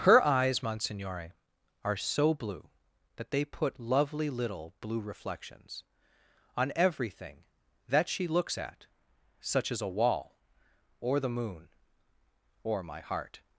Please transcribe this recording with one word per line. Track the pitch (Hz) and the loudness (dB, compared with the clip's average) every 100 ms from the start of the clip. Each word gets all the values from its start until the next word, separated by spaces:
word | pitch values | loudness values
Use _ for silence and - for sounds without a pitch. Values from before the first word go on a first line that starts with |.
Her | 185 233 | 8 8
eyes, | 151 131 131 127 | 8 4 2 0
Monsignore, | 117 110 - 104 98 90 85 - _ _ _ _ | -2 -4 -6 -6 -4 -6 -8 -14 _ _ _ _
Are | 104 101 | -2 0
so | - - 151 | 0 2 2
blue | 156 107 87 - _ _ _ _ - | 2 -4 -6 -10 _ _ _ _ -12
that | 117 | -4
they | 139 | -2
put | 147 - 143 - | -2 -2 -2 -2
lovely | 117 127 143 151 151 | 0 2 2 -2 -4
little | 123 117 90 82 _ | -2 -4 -4 -10 _
blue | 110 113 | -4 -4
reflections | 104 95 101 87 - - - - _ _ _ _ _ _ _ - | -4 -8 -6 -8 -10 -18 -16 -16 _ _ _ _ _ _ _ -4
On | 135 | -2
everything | - 180 160 117 - 80 69 _ _ _ _ - | 2 2 2 -6 -6 -14 -14 _ _ _ _ 2
that | 139 165 | 2 2
she | - 175 | -2 0
looks | 165 - - | 0 0 -6
at, | 76 - - _ _ _ _ _ | -8 -10 -20 _ _ _ _ _
Such | - 135 - | -2 -2 0
as | 110 | -4
a | 104 | -2
wall | 92 120 85 65 _ _ _ _ _ _ _ | 2 2 2 -4 _ _ _ _ _ _ _
Or | 120 139 | -2 0
the | 131 | 0
moon | 120 113 85 80 _ _ _ _ _ _ _ _ _ | -2 -4 -8 -16 _ _ _ _ _ _ _ _ _
Or | 113 104 | -4 -2
my | 85 78 | -4 -10
heart. | - 87 73 - _ | -6 -6 -6 -16 _